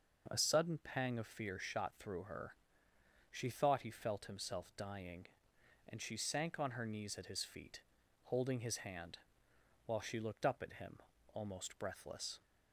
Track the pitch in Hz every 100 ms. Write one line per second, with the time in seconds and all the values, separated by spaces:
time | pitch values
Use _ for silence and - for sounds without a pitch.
0 | _ _ - - - 151 170 160 - 135
1 | 127 120 110 - 107 92 - - 92 -
2 | 107 90 98 - - - _ - - -
3 | - - - - 127 - 147 131 113 -
4 | 113 101 - 98 - 95 90 - 101 101
5 | 90 87 - - _ - - - - 113
6 | - 110 - 147 165 - 139 120 113 107
7 | 104 - 95 95 - - - - - _
8 | _ _ - 127 127 127 117 - 104 90
9 | 85 - - _ _ - - - - 110
10 | - 117 110 - 143 127 - - - -
11 | - _ - 110 107 92 - - 98 87
12 | - - - - _ _ _